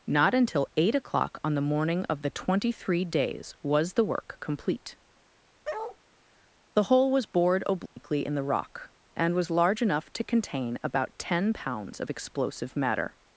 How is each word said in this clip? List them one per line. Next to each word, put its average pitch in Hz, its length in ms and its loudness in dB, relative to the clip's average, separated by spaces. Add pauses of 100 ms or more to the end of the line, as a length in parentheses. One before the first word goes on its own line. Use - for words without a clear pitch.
Not 151 260 4
until 240 340 2 (100)
eight 180 180 4
o'clock 143 480 -2
on 151 100 0
the 143 140 0
morning 156 380 0
of 147 180 -4
the 143 80 -2
twenty 202 400 0
three 180 340 -2
days 147 560 -2
was 151 320 2
the 226 100 4
work - 360 -4
complete. - 560 -4 (1800)
The 208 100 4
hole 262 280 4
was 262 160 2
bored 180 400 4
obliquely - 580 -2
in 147 100 -2
the 143 80 0
rock, - 480 -4 (240)
and 170 200 0
was 180 140 0
large 175 320 2
enough 160 320 0
to - 100 -6
contain 131 580 -2
about 131 360 -2
ten 185 340 0
pounds 113 480 -6
of - 100 -4
explosive - 680 -4
matter. 113 420 0 (180)